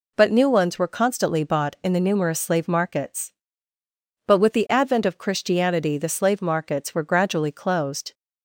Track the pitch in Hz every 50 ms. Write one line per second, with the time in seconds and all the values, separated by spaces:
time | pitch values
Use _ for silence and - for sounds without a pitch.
0 | _ _ _ - 214 208 214 233 269 277 254 202 180 175 - - 185 170 - -
1 | 226 254 247 - 202 170 165 160 151 - 165 151 147 147 - _ - 185 180 175
2 | 180 190 208 196 185 165 165 - - - 175 165 160 - 175 170 175 - - 151
3 | 135 - - - - - _ _ _ _ _ _ _ _ _ _ _ _ _ _
4 | _ _ _ _ _ - 202 185 208 220 - 233 202 - 220 254 277 262 262 233
5 | 214 190 175 _ - 208 190 - - - 180 175 180 180 175 170 151 156 147 143
6 | 160 160 - - 196 196 208 196 185 170 160 160 151 - 151 139 - - - 170
7 | 151 - 185 175 196 196 - 165 151 147 - - - 190 180 170 147 139 143 -
8 | - - _ _ _ _ _ _